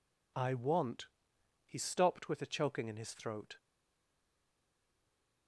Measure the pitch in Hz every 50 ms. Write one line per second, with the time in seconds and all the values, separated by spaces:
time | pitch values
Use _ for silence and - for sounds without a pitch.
0 | _ _ _ _ _ _ _ 139 127 127 131 123 117 135 160 180 147 117 - -
1 | - - _ _ _ _ _ _ _ _ _ _ _ _ - 131 - - - -
2 | 180 180 - - - - 156 - 139 - - - 151 135 - - 117 113 107 110
3 | 113 - - - - 120 107 107 - _ - - _ _ _ _ _ _ _ _
4 | _ _ _ _ _ _ _ _ _ _ _ _ _ _ _ _ _ _ _ _
5 | _ _ _ _ _ _ _ _ _